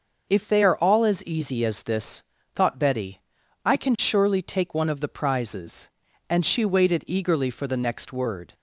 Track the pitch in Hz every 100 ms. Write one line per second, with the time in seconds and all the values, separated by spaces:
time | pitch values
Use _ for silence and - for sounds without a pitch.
0 | _ _ _ 196 - 208 202 - 180 220
1 | 220 190 - 160 143 120 113 107 - 110
2 | - - _ _ _ - 185 131 143 123
3 | 95 98 _ _ _ _ - 277 277 233
4 | - 202 202 196 - 190 180 156 160 143
5 | 139 - 143 131 117 98 85 - - _
6 | _ _ _ 175 170 - 214 185 185 170
7 | - 185 180 156 131 - 131 127 123 -
8 | - 127 127 92 87 _